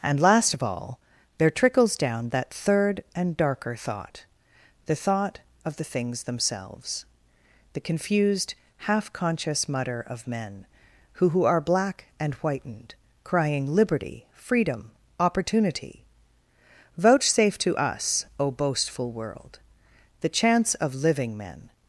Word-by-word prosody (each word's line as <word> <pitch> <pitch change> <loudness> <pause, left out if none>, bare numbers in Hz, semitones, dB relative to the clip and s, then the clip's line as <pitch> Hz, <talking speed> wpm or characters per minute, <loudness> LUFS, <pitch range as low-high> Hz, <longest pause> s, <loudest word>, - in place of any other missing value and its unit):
And 145 0 +1
last 205 +7 +7
of - - -5
all - - -6 0.4
there 160 0 +5
trickles 250 -1 +4
down 120 -5 -3
that 130 0 -3
third 200 +5 +1
and 175 -1 -2
darker 135 -7 -1
thought, 110 - -9 0.6
the 155 - 0
thought 195 +4 -1 0.2
of 160 -2 -7
the 160 - -5
things 120 -4 -5
themselves, 120 -5 -4 0.7
the - - -6
confused, 200 +3 0 0.3
half 210 0 0
conscious 165 -4 -1
mutter 125 -4 -4
of 115 0 -11
men 105 -5 -9 0.5
who 180 -1 +3
who 180 +2 +2
are 170 - +4
black 185 +4 -1
and 150 -2 -3
whitened, 125 -5 -7 0.3
crying 150 -6 0
"Liberty, 155 - 0
Freedom, 150 - -1 0.3
Opportunity, 190 0 0 0.9
vouchsafe 225 -1 +6
to - - +1
us, - - 0
O 140 0 0
boastful 130 -2 -2
World, 110 -3 -12 0.6
the 160 - 0
chance 230 0 +4
of 145 -4 -3
living 135 -6 0
men!" 100 -5 -14
155 Hz, 125 wpm, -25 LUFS, 125-195 Hz, 0.9 s, last